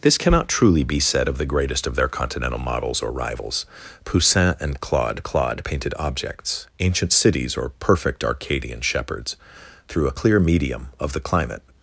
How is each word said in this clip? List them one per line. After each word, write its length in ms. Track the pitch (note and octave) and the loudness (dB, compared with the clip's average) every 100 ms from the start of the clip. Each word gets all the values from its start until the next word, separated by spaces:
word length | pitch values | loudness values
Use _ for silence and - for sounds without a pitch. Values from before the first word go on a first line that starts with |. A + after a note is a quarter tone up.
This 160 | D3 - | 4 4
cannot 300 | F3 E3+ - | 4 2 2
truly 360 | - A2+ D#2+ | 4 4 4
be 160 | C2 C#2+ | 2 0
said 280 | - C#2 C#2+ | 0 0 -2
of 100 | C#2 | -2
the 80 | |
greatest 400 | C#2+ C#2+ C#2 B1 | -2 0 -2 -4
of 100 | C2+ | -4
their 120 | B1+ C2 | -2 -2
continental 500 | - A#1+ - B1 A#1 | -2 -6 -4 -6 -4
models 460 | B1 A#1+ A#1+ A#1 | -4 -4 -4 -4
or 80 | A1+ | -4
rivals. 560 | B1+ A#1 A#1+ A1 - - - - - | -4 -6 -6 -6 -8 -10 -16 -20 -16
Poussin 520 | - F2+ - F#2+ F2+ C#2+ | 0 2 4 4 4 2
and 200 | D2 C2+ | -4 -6
Claude 440 | - C#2+ A#1 - | 0 0 0 -4
Claude 420 | - D2+ B1 A1+ | -2 0 0 -4
painted 300 | - C#2 - - | -4 -4 -4 -4
objects, 680 | D2+ C2+ - - - - - _ | -4 -4 -8 -8 -8 -8 -10 _
ancient 340 | F#2 F2+ E2+ | 0 2 2
cities 420 | - A#2 C2+ B1 | 6 4 4 -2
or 180 | - B1 - | -4 -6 -2
perfect 460 | - F#2 - C2+ | 2 4 2 -2
Arcadian 560 | A1+ A#1 - C#2 A#1 A#1 | -4 -4 -2 -4 -4 -6
shepherds 560 | - C2 B1 G1+ - - - - - - _ | -4 -4 -6 -8 -8 -12 -18 -20 -20 -20 _
through 200 | E2+ C#2 | 0 0
a 120 | - | 2
clear 220 | A2+ G#2+ | 4 4
medium 500 | E2+ E2+ C#2 A#1 B1+ - | 6 4 2 -4 -10 -8
of 120 | D2 | -6
the 80 | C#2+ | -6
climate. 420 | - E2+ B1 G1+ _ _ | -2 -2 -2 -8 _ _